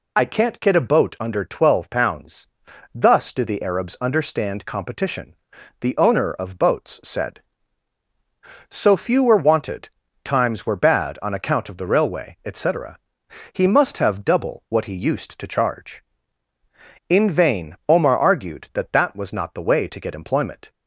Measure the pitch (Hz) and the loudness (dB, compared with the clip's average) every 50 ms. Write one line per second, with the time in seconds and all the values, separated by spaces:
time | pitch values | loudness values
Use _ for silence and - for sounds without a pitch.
0 | _ _ _ - - - - - 226 240 - - - 208 180 175 131 104 143 160 | _ _ _ -2 -2 0 0 0 0 0 -2 0 0 2 4 4 2 4 4 4
1 | 131 95 - _ 113 117 104 104 95 _ - - 160 151 120 92 82 _ - 123 | 4 2 -2 _ -8 -4 -4 -4 -4 _ 0 2 4 4 4 2 -2 _ -2 0
2 | 120 110 82 71 67 - - - - _ _ _ _ - - - - _ _ 120 | 0 0 -2 -6 -12 -18 -20 -20 -20 _ _ _ _ -20 -20 -20 -20 _ _ 2
3 | 151 233 240 143 - - - - 120 110 104 - - 92 90 92 92 90 - - | 4 6 6 4 2 -4 -4 -4 -2 -2 -2 -4 -2 -2 -2 -2 -4 -6 -8 -4
4 | 123 127 131 156 147 - - 120 107 101 98 101 - - - 104 90 - 113 - | -4 -2 -2 -2 -2 -2 -4 -4 -4 -4 -4 -8 -10 -8 -8 -6 -6 -8 -4 -4
5 | 190 185 - - - - _ _ _ _ - - - - _ _ - 123 - - | -4 -4 -4 -8 -12 -14 _ _ _ _ -20 -20 -20 -20 _ _ -4 -2 2 4
6 | 165 220 240 147 107 85 - - 92 95 95 - - 175 101 - _ - - - | 4 4 4 2 0 -2 -4 -6 -8 -8 -2 0 2 2 2 0 _ -14 -16 -12
7 | - - - 101 76 58 - - _ _ _ _ _ _ _ _ _ _ _ _ | -8 -6 -4 -4 -4 -6 -8 -16 _ _ _ _ _ _ _ _ _ _ _ _
8 | _ _ _ _ _ _ _ _ _ - - - _ _ - - - 208 202 175 | _ _ _ _ _ _ _ _ _ -20 -20 -20 _ _ -8 2 4 4 4 4
9 | - - 240 269 269 240 226 190 135 151 156 156 - - 76 57 - - _ _ | 2 0 2 2 4 4 4 4 6 4 4 4 0 -6 -10 -10 -12 -20 _ _
10 | _ _ _ _ _ - 139 131 123 120 113 101 - 113 104 87 - 160 151 101 | _ _ _ _ _ -2 0 2 2 2 0 -2 -2 -4 0 2 4 4 4 2
11 | 80 71 69 - - 104 98 95 - - 156 120 - - 92 87 92 90 113 147 | 0 -4 -6 -6 -6 -6 -6 -4 -2 -2 -2 -2 -2 -6 -10 -8 -4 0 0 0
12 | 160 113 87 71 - - 85 _ _ 104 - - - 165 185 - 60 50 - _ | 0 0 -4 -8 -10 -12 -18 _ _ -10 -10 -4 -4 -4 -4 -4 -10 -12 -16 _
13 | _ _ _ _ _ _ - - - - _ - 185 185 208 269 285 - - - | _ _ _ _ _ _ -20 -20 -20 -12 _ 0 2 4 6 4 4 2 0 0
14 | 151 110 95 101 98 - 175 165 - 78 57 - _ _ 113 110 107 - 98 90 | 0 0 0 0 0 0 0 0 0 -6 -10 -12 _ _ 0 0 0 0 -8 -4
15 | 98 151 139 98 - - - - - - - - 113 98 - - - - - - | -2 -2 -4 -4 -8 -14 -12 -14 -12 -4 -2 0 0 0 -2 -8 -16 -20 -20 -20
16 | _ _ _ _ _ _ _ _ _ _ _ _ _ _ _ _ - - - _ | _ _ _ _ _ _ _ _ _ _ _ _ _ _ _ _ -20 -20 -20 _
17 | _ _ 170 196 220 208 156 160 175 147 113 90 82 76 85 _ _ - 160 175 | _ _ 2 2 2 2 2 2 2 2 2 -2 -6 -10 -16 _ _ 2 4 4
18 | 160 139 127 - 147 175 196 139 98 87 76 71 - - _ 101 95 _ - 135 | 6 4 2 4 2 2 2 0 -2 -10 -10 -10 -14 -6 _ -6 -6 _ 0 0
19 | 170 - _ 101 101 92 - 101 82 - _ - 85 95 139 156 101 85 - 95 | 0 0 _ -8 -8 -6 -4 -6 -6 -6 _ -6 0 0 0 0 0 -4 -8 -8
20 | - 90 82 80 80 - 131 143 135 87 - _ - - _ _ _ | -8 -8 -8 -8 -6 -2 -2 -2 -2 -4 -8 _ -20 -20 _ _ _